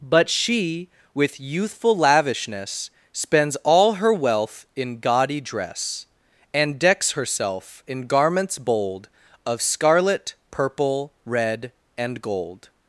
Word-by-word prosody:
But 160 Hz, +4 st, +4 dB
she, 180 Hz, -7 st, 0 dB, 0.2 s
with 145 Hz, 0 st, 0 dB
youthful 210 Hz, +10 st, -1 dB
lavishness, 140 Hz, -, +1 dB, 0.2 s
Spends 150 Hz, -2 st, +2 dB
all 185 Hz, +9 st, +6 dB
her 225 Hz, +3 st, +3 dB
wealth 110 Hz, -, -2 dB
in 125 Hz, -3 st, -6 dB
gaudy 135 Hz, +5 st, +1 dB
dress, 120 Hz, -, -6 dB, 0.5 s
And 145 Hz, -1 st, +1 dB
decks 185 Hz, +2 st, +4 dB
herself 95 Hz, -6 st, -4 dB
in 130 Hz, -2 st, -8 dB
garments 170 Hz, +8 st, +2 dB
bold 105 Hz, -5 st, -3 dB, 0.4 s
Of 120 Hz, -1 st, -3 dB
scarlet, 175 Hz, +5 st, +3 dB, 0.2 s
purple, 140 Hz, 0 st, -2 dB
red, 115 Hz, +1 st, -3 dB, 0.2 s
and 120 Hz, 0 st, -5 dB
gold. 95 Hz, -3 st, -7 dB
140 Hz, 110 wpm, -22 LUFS, 120-170 Hz, 0.5 s, all